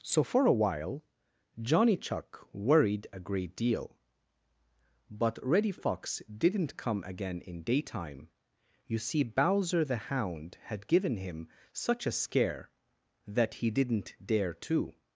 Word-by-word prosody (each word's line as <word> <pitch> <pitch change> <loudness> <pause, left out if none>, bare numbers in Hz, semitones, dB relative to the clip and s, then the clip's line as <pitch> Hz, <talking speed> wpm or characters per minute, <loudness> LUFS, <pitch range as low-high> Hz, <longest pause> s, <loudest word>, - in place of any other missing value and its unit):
So - - +3
for 255 +2 +3
a - - +8
while 105 - -1 0.6
Johnny 175 - +5
Chuck - - -7
worried 105 -2 +4
a 95 - -11
great 90 -1 -4
deal. 115 0 -1 1.1
But 115 +2 -1
Reddy 200 +10 +3
Fox - - -3
didn't 170 - +1
come 105 -6 -2
again 90 -1 -6
in 85 -3 -11
daytime. 85 - -3 0.6
You 115 - -1
see 115 +7 +1
Bowser 170 - +2
the 130 -5 -1
Hound 90 - -4
had 105 -3 -8
given 175 - +3
him 85 -4 -8 0.2
such - - -1
a - - +1
scare - - 0 0.6
that 110 +2 +1
he 115 - 0
didn't 115 -4 0
dare 100 -5 +1
to. - - -2
115 Hz, 135 wpm, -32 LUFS, 95-145 Hz, 1.1 s, a